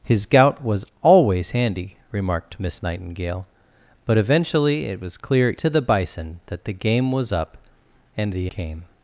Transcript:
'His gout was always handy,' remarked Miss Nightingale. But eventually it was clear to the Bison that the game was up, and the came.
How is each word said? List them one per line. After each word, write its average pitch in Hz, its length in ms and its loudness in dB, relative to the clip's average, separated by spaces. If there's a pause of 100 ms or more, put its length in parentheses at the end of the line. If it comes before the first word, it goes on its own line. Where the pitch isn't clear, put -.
'His 107 220 2
gout 139 380 4
was 107 220 -2 (160)
always 131 500 4
handy,' 98 460 -4 (140)
remarked 92 480 -4
Miss 92 240 -6
Nightingale. 87 640 -6 (580)
But 113 120 4
eventually 147 680 2
it 101 160 -8
was 90 160 -10
clear 127 380 0
to 160 140 -2
the 151 120 2
Bison 87 680 -2
that - 180 -10
the 104 80 -6
game 117 380 0
was 127 200 -2
up, 82 240 -4 (640)
and 104 160 -2
the 92 160 -4
came. 80 360 -10 (200)